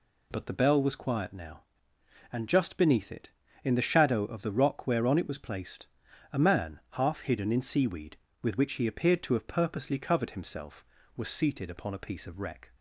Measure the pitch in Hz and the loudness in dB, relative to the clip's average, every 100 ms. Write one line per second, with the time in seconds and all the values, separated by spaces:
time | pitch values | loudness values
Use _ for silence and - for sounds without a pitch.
0 | _ _ _ 107 - 92 135 147 135 - | _ _ _ -8 -6 2 4 6 2 0
1 | - 117 92 98 80 78 _ _ _ _ | -4 -2 -4 -8 -12 -14 _ _ _ _
2 | _ - - 117 113 185 170 - 170 120 | _ -20 -8 -6 2 2 2 2 4 4
3 | - - - _ _ _ - 123 - 165 | 2 -14 -16 _ _ _ 0 0 4 4
4 | 147 113 104 110 110 101 139 - - 117 | 4 4 -2 -4 -2 2 2 2 -2 2
5 | 120 151 - - - 98 90 - - _ | 4 2 0 -8 -6 -8 -8 -14 -20 _
6 | _ - - 131 170 160 80 78 _ - | _ -20 -6 2 4 4 -2 -10 _ -2
7 | 135 156 - 113 101 120 127 139 123 87 | 0 0 -2 0 2 0 0 0 0 -2
8 | 76 - _ _ 117 104 139 - 113 - | -12 -18 _ _ -2 0 -2 0 -2 0
9 | 170 175 - 117 - - 170 151 - 135 | 2 2 0 -2 0 -2 -2 -4 -4 -6
10 | - 127 120 98 90 80 76 - _ _ | 0 -2 0 -8 -10 -10 -12 -16 _ _
11 | _ - 113 - 151 139 87 87 104 98 | _ -10 -8 -2 -2 -2 -10 -8 -8 -8
12 | - 92 - 87 92 80 - _ | -8 -10 -10 -8 -8 -8 -20 _